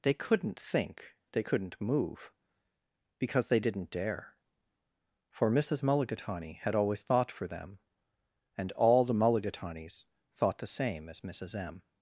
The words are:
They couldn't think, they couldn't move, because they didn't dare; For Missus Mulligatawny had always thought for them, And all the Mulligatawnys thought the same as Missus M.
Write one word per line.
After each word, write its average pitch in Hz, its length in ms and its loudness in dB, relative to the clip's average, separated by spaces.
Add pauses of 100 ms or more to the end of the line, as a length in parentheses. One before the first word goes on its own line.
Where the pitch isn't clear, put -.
They 139 120 4
couldn't - 440 0
think, - 560 -4 (180)
they 113 100 0
couldn't 95 380 -2
move, 107 500 -2 (880)
because 123 300 0
they 120 100 4
didn't 98 320 0
dare; 90 460 -6 (960)
For 113 180 2
Missus 139 320 0
Mulligatawny 110 800 -2
had 107 160 0
always 104 260 2
thought 123 300 2
for 92 160 -8
them, 87 320 -12 (760)
And 92 180 -4
all 120 300 6
the 120 140 2
Mulligatawnys 98 880 0 (260)
thought - 280 0
the 110 80 -6
same 82 420 -2
as - 140 -8
Missus 92 320 -6
M. 90 260 -8 (200)